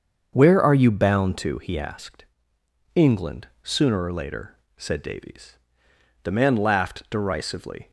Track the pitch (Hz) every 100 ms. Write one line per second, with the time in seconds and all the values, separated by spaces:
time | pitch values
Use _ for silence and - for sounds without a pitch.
0 | _ _ _ 120 151 190 147 139 123 101
1 | 101 101 95 90 - 67 - 80 73 -
2 | - - _ _ _ _ _ _ _ 180
3 | 151 104 80 62 - _ - - 143 101
4 | 87 87 71 53 - _ _ _ - 78
5 | - 50 - - - _ _ _ _ _
6 | _ _ - 101 139 117 107 101 92 -
7 | _ 107 101 80 - 92 - 50 -